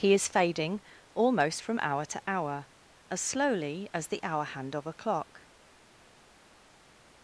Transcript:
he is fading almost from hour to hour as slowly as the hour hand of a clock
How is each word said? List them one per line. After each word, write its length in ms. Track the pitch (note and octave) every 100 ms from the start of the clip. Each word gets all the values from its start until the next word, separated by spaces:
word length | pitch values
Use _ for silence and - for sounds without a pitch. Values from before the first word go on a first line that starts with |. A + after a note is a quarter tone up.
he 120 | G3
is 140 | G3 -
fading 540 | G#3 F3 E3 D#3+ G3+ - - -
almost 480 | - A#3+ A3 D3 -
from 180 | - E3+
hour 240 | D3+ C#3 D3+
to 160 | - -
hour 420 | F#3+ D3 C#3+ C3+ - - - -
as 100 | F#3
slowly 640 | - C4 C#4+ G#3 D3 D#3+ G3+
as 140 | F3 D#3
the 180 | -
hour 200 | F#3+ D#3
hand 300 | D3+ C#3 C3+
of 120 | D3 D3+
a 80 |
clock 480 | - A3+ E3+ - - - - - - - - - - - - - - - - - - - -